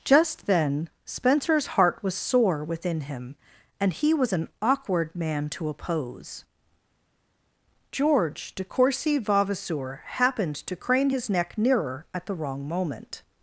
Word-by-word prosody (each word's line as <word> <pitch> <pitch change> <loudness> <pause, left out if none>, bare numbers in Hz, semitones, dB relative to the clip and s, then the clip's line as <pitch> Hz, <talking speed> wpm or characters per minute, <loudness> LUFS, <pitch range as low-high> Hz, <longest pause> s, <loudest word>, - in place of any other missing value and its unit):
Just 310 +3 +5
then 160 -4 +2 0.2
Spencer's 290 +3 +2
heart 180 -3 +4
was 190 -2 -2
sore 195 - +2
within 165 +1 -3
him, 135 -2 -9 0.4
and 195 -2 +2
he 305 - +2
was 260 -7 +2
an 165 -3 -1
awkward 210 - +1
man 155 -3 -2
to 155 0 -4
oppose. 150 -4 -6 1.5
George 275 - +1
de 190 - -5
Courcy 270 - +2
Vavasour 195 - -1
happened 240 - +1
to 185 - -6
crane 260 +8 +2
his 255 -5 -1
neck 175 0 -1
nearer 185 - +1
at 180 0 -6
the 200 - -3
wrong 140 -4 -5
moment. 165 -7 -5
185 Hz, 135 wpm, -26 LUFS, 155-255 Hz, 1.5 s, Just